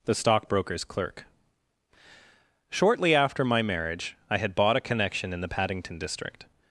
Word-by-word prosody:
The 115 - +1
Stockbroker's 105 -3 +1
Clerk - - -7 1.4
Shortly 185 -3 +4
after 140 -1 +3
my 120 -2 +3
marriage 85 -5 -4
I 105 - +2
had 105 -3 -3
bought 105 +5 +4
a 135 - +2
connection 105 -6 -1
in 90 0 -6
the 90 - -4
Paddington 95 -2 -4
district. - - -8
105 Hz, 145 wpm, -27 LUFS, 95-120 Hz, 1.4 s, Shortly